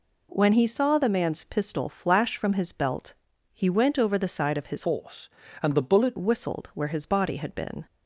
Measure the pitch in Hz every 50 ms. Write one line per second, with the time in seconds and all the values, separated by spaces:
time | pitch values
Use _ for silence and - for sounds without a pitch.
0 | _ _ _ _ _ _ - - 202 208 214 233 233 226 - - 277 285 302 302
1 | 285 226 196 185 175 165 156 - - _ - 208 202 - - 156 123 - - -
2 | - 175 180 202 240 - - - - 196 196 196 175 - - - 147 131 135 -
3 | - - - _ _ _ _ _ _ _ _ _ 190 185 175 208 247 285 285 285
4 | 233 208 202 190 190 180 - - 151 143 156 151 - - 147 - - 175 151 104
5 | - - - - - _ _ _ - - - - - 151 143 139 127 - 196 202
6 | 240 254 240 - 180 208 233 - - - - - - - _ 165 147 147 156 151
7 | - _ 196 196 190 - 170 165 - - - - - - - - 160 _ _ _
8 | _